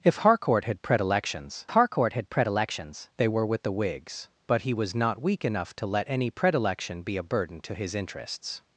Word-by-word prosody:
If 175 - +6
Harcourt 170 - +5
had 110 -5 -3
predilections 100 - 0
Harcourt 160 - +4
had 115 -5 -4
predilections, 105 - -1
they 120 - +3
were 110 0 +1
with 110 +1 -1
the 105 - -2
Whigs; 105 +1 -4 0.2
but 120 -2 +3
he 130 - -2
was 110 -4 -2
not 115 -1 +1
weak 190 +3 -1
enough 110 -4 -2
to 110 - -5
let 105 +5 -1
any 130 -3 0
predilection 105 - 0
be 100 +1 -4
a 95 - -2
burden 85 - -3
to - - -8
his - - -5
interests. 100 -3 -6
110 Hz, 190 wpm, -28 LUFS, 100-125 Hz, 0.2 s, If